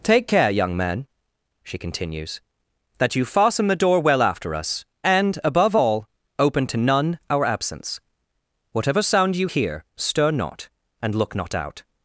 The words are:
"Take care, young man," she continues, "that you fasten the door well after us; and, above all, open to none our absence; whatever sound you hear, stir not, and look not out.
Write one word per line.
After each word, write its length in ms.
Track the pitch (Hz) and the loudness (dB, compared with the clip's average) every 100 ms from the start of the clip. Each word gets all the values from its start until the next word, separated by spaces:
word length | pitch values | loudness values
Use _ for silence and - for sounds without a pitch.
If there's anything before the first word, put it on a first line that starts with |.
"Take 240 | - 233 | 4 2
care, 240 | 240 202 117 | 4 2 4
young 280 | 101 90 90 | 2 0 0
man," 300 | 90 95 139 _ _ _ _ _ | -2 -2 -8 _ _ _ _ _
she 140 | - 92 | -12 -8
continues, 640 | 85 - 85 80 78 - _ _ _ _ _ _ | -8 -6 -6 -6 -10 -14 _ _ _ _ _ _
"that 160 | 127 | -2
you 100 | 127 | 0
fasten 420 | 127 202 220 - 202 | 0 2 2 2 0
the 80 | |
door 240 | 185 185 180 | 2 2 4
well 240 | 151 135 | 4 4
after 320 | 110 87 87 | 2 0 -6
us; 300 | 78 80 - - _ | -6 -6 -10 -12 _
and, 340 | 185 190 196 190 | 0 2 2 -2
above 320 | 156 151 208 | 0 2 2
all, 320 | 185 120 110 107 _ _ - | 2 2 0 -6 _ _ 0
open 280 | 147 139 131 | 0 2 -2
to 100 | 117 | 0
none 420 | 120 135 156 170 _ | 2 2 0 -6 _
our 160 | 143 | 0
absence; 540 | 135 107 - 78 - - _ _ _ _ _ _ _ | 0 -2 -6 -10 -12 -14 _ _ _ _ _ _ _
whatever 320 | 113 123 156 | -2 0 0
sound 320 | 208 202 190 | 2 2 2
you 140 | 180 185 | 0 -2
hear, 380 | - 95 76 _ - | -2 -2 -6 _ -10
stir 340 | - - 151 | -4 0 0
not, 380 | 151 80 - - _ _ _ | 0 -4 -8 -20 _ _ _
and 140 | 113 | -4
look 200 | 107 104 | -2 -2
not 200 | 101 87 | -4 -4
out. 280 | 90 73 - _ _ | -6 -6 -12 _ _